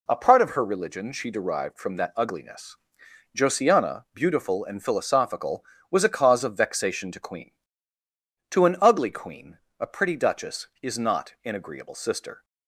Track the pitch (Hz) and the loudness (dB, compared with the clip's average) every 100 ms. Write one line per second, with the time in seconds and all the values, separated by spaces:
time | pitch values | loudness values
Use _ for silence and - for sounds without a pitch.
0 | - 120 - 254 170 - 107 98 82 92 | -2 2 6 6 6 0 -2 -4 -6 -8
1 | 110 139 123 104 90 76 71 - 104 90 | -10 -8 -8 -4 -4 -4 -6 -6 -8 -4
2 | 90 - 113 85 60 - - - _ _ | -4 -2 -4 -4 -12 -18 -20 -20 _ _
3 | - - _ - 135 - 135 185 87 65 | -20 -20 _ 0 0 2 4 4 4 -8
4 | _ - 165 151 - 92 98 101 - 104 | _ -4 -2 0 -2 -4 -4 -6 -2 -2
5 | - 135 120 - 73 - _ _ _ 185 | 2 2 2 -4 -6 -6 _ _ _ 2
6 | 202 - 131 123 123 98 107 - 98 90 | 2 4 6 6 2 0 0 0 -4 -4
7 | 95 90 - 87 - _ _ _ _ _ | -8 -10 -12 -14 -14 _ _ _ _ _
8 | _ _ _ _ _ 190 180 180 208 196 | _ _ _ _ _ 4 4 6 6 6
9 | 113 - - 76 71 82 _ _ 117 - | -2 -6 -14 -16 -20 -20 _ _ -8 -2
10 | 185 151 113 - - - - _ 127 117 | -4 0 0 0 -10 -12 -14 _ -8 -2
11 | 113 95 - _ 117 101 80 69 - - | 0 0 -4 _ -10 -8 -10 -14 -14 -8
12 | - 101 - - _ _ | -6 -6 -8 -18 _ _